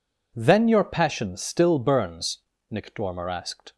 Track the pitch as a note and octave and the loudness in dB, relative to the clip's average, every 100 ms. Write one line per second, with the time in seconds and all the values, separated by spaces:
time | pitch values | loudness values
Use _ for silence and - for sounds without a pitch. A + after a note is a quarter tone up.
0 | _ _ _ A#2+ A#2 G3+ A3+ A3 - - | _ _ _ -2 4 4 6 4 2 0
1 | D#3 - G2+ F2 - - F3 D3+ A#2 C3+ | -2 -2 -8 -8 -6 2 2 4 2 0
2 | F#2 E2+ - - _ _ _ G#2+ - - | 0 -8 -10 -10 _ _ _ -10 -10 -8
3 | G2 F2+ F2 F2 - - - | -6 -6 -6 -6 -10 -16 -20